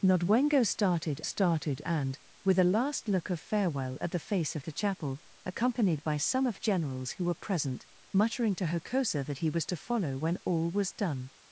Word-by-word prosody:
Nodwengo 215 - +5
started 170 -9 +1
started, 155 -6 0
and, 140 -5 -1 0.3
with 190 -1 +4
a - - +8
last 225 +7 +1
look 185 -1 0
of 170 -3 -2
farewell 140 -11 -1
at 175 - -3
the 175 - -1
face 170 -2 -1
of 150 - -5
the 160 - -7
chapel, 160 -9 -2 0.2
accompanied 200 - +1
by 150 -1 0
some 260 - +2
of 230 -6 -2
generals 140 - -1
who 180 - -4
were 175 - +2
present, 155 - -3 0.3
muttering 215 +1 +3
to 185 - -1
Hokosa 170 - 0
that 145 -1 -5
he 160 - +1
was 165 0 0
to 180 - -2
follow 175 - -2
when 165 +4 0
all 165 -1 +1
was 195 +1 0
done. 140 - -3
175 Hz, 190 wpm, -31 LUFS, 150-205 Hz, 0.3 s, a